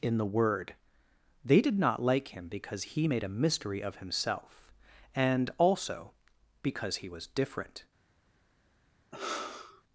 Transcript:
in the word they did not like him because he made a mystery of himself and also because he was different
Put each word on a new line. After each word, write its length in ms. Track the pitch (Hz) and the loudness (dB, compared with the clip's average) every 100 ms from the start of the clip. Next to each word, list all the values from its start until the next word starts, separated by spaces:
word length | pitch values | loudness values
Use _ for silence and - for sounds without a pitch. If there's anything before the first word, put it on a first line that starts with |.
in 160 | 123 113 | 2 2
the 80 | |
word 500 | 104 107 113 98 87 - _ _ _ _ _ _ | 2 4 4 2 -4 -14 _ _ _ _ _ _
they 180 | 127 156 | 6 6
did 160 | 277 196 | 6 2
not 240 | 143 110 | 2 2
like 280 | 123 135 135 | 2 2 0
him 180 | 95 87 | -12 -8
because 360 | 101 - 101 | -10 -6 -8
he 240 | - - | -4 0
made 180 | 160 120 | 0 0
a 60 | 98 | -2
mystery 520 | 101 156 - 104 101 | 0 0 0 -4 -4
of 160 | 101 - | -4 -8
himself 720 | 95 - - 98 - - - - - - - | -8 -4 -2 -4 -8 -20 -20 -20 -20 -20 -8
and 340 | - 131 131 127 - | 0 2 2 0 4
also 540 | 175 190 - 85 92 _ _ _ _ _ | 4 4 -4 -8 -10 _ _ _ _ _
because 360 | 143 - 104 - | -6 -4 -6 -6
he 120 | 95 | -8
was 180 | 85 - | -12 -6
different 580 | - 135 - 95 - - _ _ _ _ _ _ _ _ _ _ _ _ - - - - - - - _ | -2 -2 -4 -10 -14 -20 _ _ _ _ _ _ _ _ _ _ _ _ -12 -8 -6 -8 -12 -18 -20 _